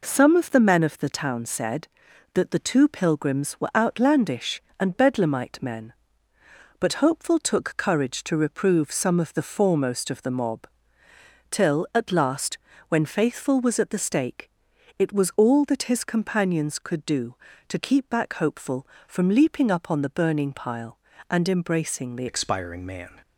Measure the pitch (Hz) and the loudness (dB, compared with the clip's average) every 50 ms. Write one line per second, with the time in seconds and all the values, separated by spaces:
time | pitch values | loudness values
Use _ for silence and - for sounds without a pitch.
0 | - - - - 277 302 330 349 320 - - 254 220 202 185 170 160 147 - - | -10 -4 2 6 6 6 6 4 2 4 4 4 6 6 6 4 4 2 0 -4
1 | - 135 - - 160 139 123 117 120 - - - 117 110 117 160 - _ _ _ | -6 -6 -4 -4 -4 -4 -4 -4 -6 -8 -6 -6 -4 -4 -4 -6 -8 _ _ _
2 | _ _ - - _ _ _ 185 185 - - 165 _ - - 254 294 294 - - | _ _ -20 -20 _ _ _ -2 -2 0 -2 -4 _ 0 2 2 2 2 2 0
3 | 190 170 156 147 - 143 135 139 143 - - _ 151 - - - 226 233 - - | 0 0 0 0 -2 -2 -2 -2 -4 -6 -6 _ -6 -2 0 0 0 0 0 2
4 | 240 277 311 285 220 160 127 117 - - - - _ _ _ - 190 190 180 - | 2 4 4 2 2 0 -4 -6 -6 -10 -10 -10 _ _ _ -4 -4 -4 2 4
5 | 254 277 269 - 185 151 139 123 120 - - - - 127 113 113 110 113 - _ | 2 2 4 2 2 2 2 -2 -4 -8 -10 -8 -8 -8 -8 -8 -12 -16 -20 _
6 | _ _ _ _ _ _ _ _ _ - - - - _ _ _ - 175 - - | _ _ _ _ _ _ _ _ _ -20 -20 -20 -20 _ _ _ -2 -2 0 2
7 | 277 330 330 _ - - 339 311 - - - - - - - - - 220 180 147 | 2 2 2 _ 0 0 0 0 0 0 -2 -2 -2 -4 -8 -4 -2 0 0 0
8 | 139 127 - - - - 170 156 156 147 _ - - 196 180 165 147 - - - | 0 -2 -4 -10 -4 -2 0 0 0 -2 _ 0 2 2 4 4 2 0 -4 -2
9 | - 185 175 175 165 - _ 160 - - - - 208 190 175 147 135 127 123 - | 0 2 2 2 0 0 _ -6 -6 -6 -2 0 2 2 2 2 0 -2 -2 -4
10 | - - 135 - - 131 127 127 120 113 113 110 - _ _ _ _ _ _ _ | -6 -8 -8 -6 -6 -6 -4 -2 -2 -4 -4 -6 -12 _ _ _ _ _ _ _
11 | _ _ - - - - _ _ _ _ - - 202 156 143 151 180 - - 233 | _ _ -20 -20 -20 -20 _ _ _ _ 0 2 2 2 2 0 -2 0 -2 -2
12 | 233 - 185 170 143 127 135 143 - - - - _ _ - - - _ 170 156 | 0 2 2 2 2 2 0 -4 -6 -8 -8 -12 _ _ -20 -20 -6 _ 0 0
13 | 156 - - - 214 240 - - - - 269 262 240 240 226 - 202 - - 202 | 0 0 0 0 0 0 -2 -4 -2 0 0 2 2 0 0 0 -2 -2 -2 -6
14 | - - - 156 127 123 _ - - _ _ _ _ _ _ _ _ _ _ - | -4 -2 -2 -2 -2 -4 _ -12 -20 _ _ _ _ _ _ _ _ _ _ -2
15 | - - 208 202 190 175 - - 214 233 269 294 285 - 285 - - - 247 - | -2 0 2 0 0 2 4 4 4 6 6 4 4 2 0 -2 0 -2 -2 -4
16 | - - - 220 208 - - 220 196 185 175 156 151 151 - - _ - 180 156 | -2 -4 -4 -4 -4 -2 -2 0 0 2 0 0 -2 -2 -6 -8 _ -6 -6 -6
17 | - - 151 135 117 117 - _ - - - _ _ _ - - - - 262 285 | -2 -2 -2 -2 -2 -6 -10 _ -20 -20 -20 _ _ _ -8 -6 -2 0 0 0
18 | - _ 240 233 - _ - - 170 151 - - - - 131 127 - _ - - | 0 _ -4 -4 -4 _ -4 -2 -2 -4 -4 -6 -8 -6 -6 -6 -8 _ -20 -20
19 | _ _ - - 180 185 202 247 311 320 - - 277 220 185 170 - - 170 147 | _ _ -2 0 2 2 6 4 4 4 4 0 0 2 2 0 0 -2 -2 -2
20 | 139 143 _ - 170 160 156 147 143 143 139 - - 127 120 117 113 113 - _ | -2 -4 _ 0 0 0 0 0 -2 -4 -6 -8 -8 -8 -8 -6 -8 -12 -14 _
21 | _ _ _ - - _ 175 175 170 190 190 180 170 - 165 165 156 - - - | _ _ _ -20 -8 _ -2 0 0 0 0 -2 -2 -2 -2 -2 -2 -4 -8 -8
22 | 131 123 120 123 127 117 - - - - 104 95 90 87 85 90 90 90 92 90 | -8 -10 -8 -8 -8 -8 -6 -8 -4 -4 -4 -4 -4 -10 -10 -12 -10 -10 -10 -12
23 | 87 - - - _ _ _ | -14 -16 -20 -20 _ _ _